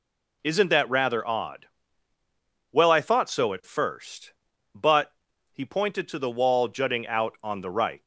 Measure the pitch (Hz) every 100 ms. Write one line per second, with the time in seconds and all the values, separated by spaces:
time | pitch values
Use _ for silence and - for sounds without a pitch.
0 | _ _ _ _ 151 160 185 156 117 131
1 | 131 117 113 110 82 69 _ _ _ _
2 | _ _ _ _ _ _ _ 135 165 160
3 | - 240 202 - 117 95 - - 117 60
4 | - - - _ _ _ _ 104 143 151
5 | - _ _ _ _ - 131 190 208 196
6 | 170 160 131 117 127 127 120 - 131 120
7 | 117 113 110 _ 107 101 92 98 101 71